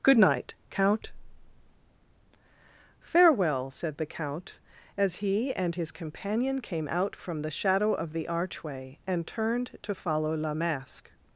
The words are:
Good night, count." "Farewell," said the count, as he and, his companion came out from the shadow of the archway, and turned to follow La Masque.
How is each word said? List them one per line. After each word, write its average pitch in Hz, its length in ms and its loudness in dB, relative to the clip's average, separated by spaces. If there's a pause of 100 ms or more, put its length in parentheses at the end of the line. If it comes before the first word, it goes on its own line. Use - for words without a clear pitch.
Good 269 160 6
night, 151 380 4 (140)
count." 202 420 2 (1900)
"Farewell," 185 680 4
said 151 260 -4
the 160 80 0
count, 151 540 -6 (380)
as 196 200 0
he 208 360 0
and, 175 220 0
his 170 180 -4
companion 226 720 -2
came 160 280 -4
out 185 280 -2
from 156 260 -6
the 156 80 -2
shadow 196 440 2
of 156 180 -4
the 160 160 -2
archway, 147 800 -6
and 170 200 0
turned 233 560 -2
to 196 120 -4
follow 156 400 0
La 151 200 -2
Masque. 156 560 -4 (240)